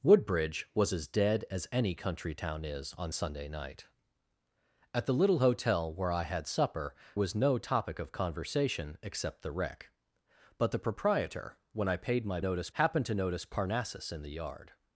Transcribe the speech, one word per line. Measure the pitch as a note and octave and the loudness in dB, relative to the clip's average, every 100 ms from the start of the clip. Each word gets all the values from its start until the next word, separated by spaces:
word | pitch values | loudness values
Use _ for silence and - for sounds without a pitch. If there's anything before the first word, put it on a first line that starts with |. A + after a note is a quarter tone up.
Woodbridge | C#3 G3+ A2 F2 D#2 - - | 8 6 6 0 0 -2 -2
was | A2 G2+ | 0 2
as | F2 | 0
dead | D#2 G#2+ G2+ G#2+ - | 0 2 4 2 -2
as | F#2+ - | -6 -2
any | B2 G#2+ | 0 0
country | E2+ F#2+ E2+ E2+ | 0 -4 -2 -6
town | D2+ E2+ D#2 | -4 -4 -4
is | D#2 C#2+ C#2 | -4 -6 -8
on | - E2+ | -8 -6
Sunday | - D#2+ D2 D2 | -4 -4 -4 -8
night. | D2+ C2+ C2+ - _ _ _ _ _ _ _ _ _ _ | -8 -8 -12 -20 _ _ _ _ _ _ _ _ _ _
At | B2 | -2
the | B2 | 0
little | C3 G3 C#3 | 4 4 6
hotel | B2+ A#2+ A#2+ F#2 E2 | 6 4 2 2 0
where | E2+ F#2 | -2 0
I | F2 | 0
had | E2 E2+ D2+ | 0 -4 -2
supper | - D3 D#2+ C#2+ - - | 0 0 0 -6 -8 -8
was | - F#2+ | -2 0
no | G#2 C#3 B2 | 2 2 2
topic | - B2+ - - | 0 -2 0 -6
of | E2 | -8
conversation | - F#2 D#2+ D#2+ D3 C#3+ - D2+ D#2 | -2 -2 -2 -4 0 0 -2 -8 -8
except | G2+ - D#2 - | -10 -4 -6 -6
the | D#2+ | -6
wreck. | D#2+ E2+ - - _ _ _ _ _ - _ | -4 -4 -6 -20 _ _ _ _ _ -20 _
But | A#2 | 0
the | A2+ | 0
proprietor, | A#2 G#2 G3+ F#3 F#2+ - - - _ | -2 0 2 2 0 -6 -12 -18 _
when | A2 F#2+ | -2 0
I | F2+ | 0
paid | - B2 G#2+ | 0 -2 0
my | F2+ | -2
notice, | F#2+ F2+ F2+ | 0 -2 -4
happened | - D#3+ D#3+ A#2+ | 0 2 2 0
to | G#2 | 0
notice | F#2 F2 | 0 -2
Parnassus | - - F#2+ A#2 A#2 - - | -4 -2 0 -2 -4 -8 -8
in | D#2+ | -8
the | D2 | -8
yard. | D2+ D2+ C#2+ - _ _ | -6 -8 -10 -18 _ _